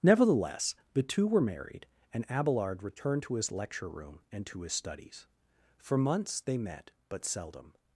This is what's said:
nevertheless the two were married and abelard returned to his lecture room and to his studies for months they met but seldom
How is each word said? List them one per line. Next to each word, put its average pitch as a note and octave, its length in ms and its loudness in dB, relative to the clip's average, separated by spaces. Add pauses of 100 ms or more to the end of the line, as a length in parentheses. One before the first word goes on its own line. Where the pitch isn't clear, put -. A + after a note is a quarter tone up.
nevertheless F3+ 720 6 (180)
the C3 100 4
two G3+ 240 2
were G#3+ 140 4
married F2+ 440 -4 (280)
and A#2 160 -2
abelard A#2+ 540 0
returned C#3 400 -2
to B2+ 120 -4
his A2 160 -2
lecture G2 380 -6
room D2+ 320 -12 (100)
and G2+ 160 -8
to F#2 140 -10
his E2+ 120 -6
studies - 540 -8 (500)
for - 200 0
months D3 440 0
they C3 160 -2
met F#2+ 340 -8 (180)
but F#2+ 160 -8
seldom D2+ 500 -8 (200)